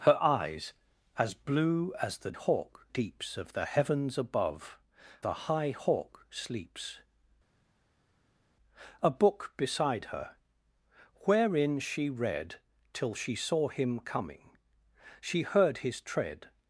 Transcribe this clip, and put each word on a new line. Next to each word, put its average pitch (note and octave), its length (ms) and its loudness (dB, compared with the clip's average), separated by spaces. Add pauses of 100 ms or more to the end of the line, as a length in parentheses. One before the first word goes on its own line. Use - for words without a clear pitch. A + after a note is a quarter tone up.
Her D3 180 8
eyes, F2 540 0 (420)
as A2+ 200 0
blue E3 640 0
as - 160 -4
the - 140 -8
hawk - 600 -2
deeps - 440 -6
Of A#2 180 -10
the F2+ 100 -2
heavens C#3+ 520 0
above G2+ 640 -2 (420)
the - 280 -4
high D#3 220 0
hawk - 600 -2
sleeps; - 680 -10 (2000)
A E3 80 6
book - 480 4
beside C3+ 480 0
her, - 300 -8 (920)
wherein E3 540 4
she D3 280 -4
read G2+ 520 -4 (340)
Till A#2 200 -2
she A#2 220 -4
saw D#3 320 0
him B2 320 -2
coming, - 560 -8 (640)
she - 220 -2
heard E3+ 420 4
his B2 160 -4
tread. - 500 -6 (200)